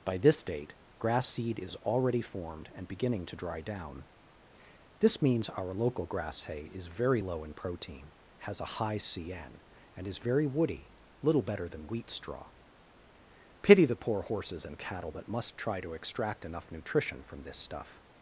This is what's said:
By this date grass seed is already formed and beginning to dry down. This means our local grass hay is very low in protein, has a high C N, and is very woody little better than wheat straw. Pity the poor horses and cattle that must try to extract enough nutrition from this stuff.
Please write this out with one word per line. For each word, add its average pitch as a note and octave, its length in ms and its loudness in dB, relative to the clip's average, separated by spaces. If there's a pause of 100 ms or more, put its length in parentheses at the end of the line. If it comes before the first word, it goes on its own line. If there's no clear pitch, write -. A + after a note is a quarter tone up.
By F#2 140 -2
this C#3 260 8
date D2+ 300 -6 (240)
grass A#2 300 2
seed A#2 320 0
is - 180 -6
already B2 440 2
formed E2 520 -8
and F#2 140 -10
beginning G2+ 400 -2
to - 80 -10
dry E2 260 -6
down. D#2+ 440 -10 (960)
This - 220 6
means A#2+ 280 4
our F#2 240 -4
local G#2+ 320 0
grass D#2+ 380 -4
hay D#2 300 -8
is F2+ 140 -10
very A#2 340 2
low F2 240 -4
in D#2 100 -10
protein, D2+ 580 -8 (280)
has G#2 200 -6
a - 200 -6
high G#2+ 180 0
C F2+ 360 0
N, D2 260 -12 (340)
and F#2 140 -8
is F#2+ 100 -6
very C3 280 2
woody C3 440 -2 (320)
little D3 200 4
better F#2+ 260 -4
than D#2 200 -10
wheat A#2 220 -6
straw. - 380 -8 (1120)
Pity G3 220 12
the A#2+ 120 4
poor G#2 260 -2
horses F#2 420 -4
and D2 140 -10
cattle F2+ 340 -8
that F2 160 -10
must A#2 300 0
try F#2+ 240 -2
to E2+ 100 -8
extract G#2 540 -2
enough E2+ 260 -8
nutrition D#2+ 500 -2
from C#2+ 200 -14
this C#2 160 -6
stuff. - 440 -4 (220)